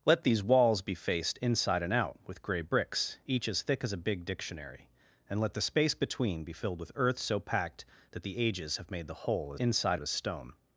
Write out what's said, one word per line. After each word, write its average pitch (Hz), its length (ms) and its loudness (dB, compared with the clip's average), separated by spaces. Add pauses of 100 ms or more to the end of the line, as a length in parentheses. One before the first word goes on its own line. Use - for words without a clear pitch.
Let 165 200 6
these 113 200 6
walls 117 380 6
be 95 140 -4
faced - 440 -2
inside 110 440 2
and 87 100 0
out 107 320 0
with - 160 -12
gray 90 200 0
bricks, - 680 -2
each 127 200 0
as 104 140 -2
thick 139 220 0
as 107 100 -2
a 95 40 -4
big 90 280 -4
dictionary, 80 640 -8 (400)
and 104 100 -2
let 107 140 0
the 107 80 -4
space 151 320 2
between 95 500 -2
be 85 100 -10
filled 90 260 -4
with 85 160 -8
earth 127 240 0
so 104 200 -2
packed 95 460 -4 (260)
that 87 120 -10
the 98 160 -4
ages 92 380 0
have 87 120 -12
made 85 160 -4
the - 80 -10
whole 82 400 -2
as - 80 -6
inside 110 440 2
as 73 100 -6
stone. 71 440 -6 (240)